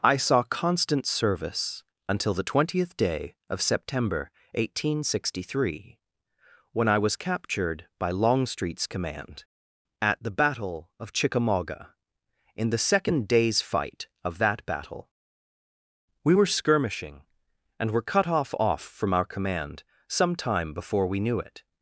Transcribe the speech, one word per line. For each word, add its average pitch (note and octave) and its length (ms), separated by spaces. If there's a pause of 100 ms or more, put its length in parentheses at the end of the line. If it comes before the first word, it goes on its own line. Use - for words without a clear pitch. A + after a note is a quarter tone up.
I C3 140
saw C3 240
constant E3+ 640
service - 760 (260)
until G2+ 240
the F#2 160
twentieth F3 480
day D#2+ 380 (160)
of G2 100
September G#2+ 680 (240)
eighteen D3+ 480
sixty - 440
three, G#2 520 (760)
when A#2 140
I G#2+ 100
was G#2 180
captured F2 680 (140)
by F2+ 100
Longstreet's A2+ 760
command, - 580 (560)
at G#2 180
the A2+ 120
battle G2 580 (100)
of G#2 140
Chickamauga, G#2+ 760 (680)
in A2+ 160
the A2+ 80
second F3+ 480
day's A#2 340
fight - 460 (160)
of E2+ 160
that G#2+ 260
battle. - 460 (1120)
We D3+ 100
were F#3+ 160
skirmishing G#2 760 (580)
and A2+ 100
were A2 240
cut G3 140
off D#3+ 320
off G2 220
from - 300
our F2+ 140
command E2+ 560 (240)
some F3 300
time E2+ 380
before F#2+ 340
we G2 100
knew G#2+ 220
it. - 240 (180)